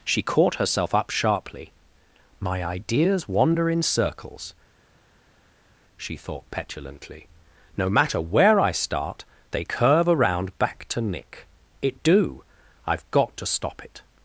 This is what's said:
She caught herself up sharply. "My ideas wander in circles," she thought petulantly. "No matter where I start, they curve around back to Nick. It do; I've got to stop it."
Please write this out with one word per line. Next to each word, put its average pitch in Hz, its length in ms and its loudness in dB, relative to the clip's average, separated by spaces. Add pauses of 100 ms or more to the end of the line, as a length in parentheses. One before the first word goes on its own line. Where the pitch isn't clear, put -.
She - 180 0
caught 175 340 2
herself 98 400 0
up 107 160 0
sharply. 95 600 -2 (680)
"My 92 240 -2
ideas 127 640 -2
wander 160 420 2
in 165 140 0
circles," - 720 -4 (1400)
she - 200 -8
thought 73 320 -10
petulantly. 71 800 -10 (500)
"No 95 140 2
matter 120 280 2
where 131 400 4
I 98 120 2
start, - 520 -4 (280)
they 80 140 -4
curve 151 440 2
around 95 520 2
back - 300 -2
to - 120 -4
Nick. 92 440 -6 (360)
It - 220 -2
do; 160 420 2 (420)
I've 85 240 -2
got 139 260 2
to - 100 -8
stop - 360 -6
it." - 200 -20 (240)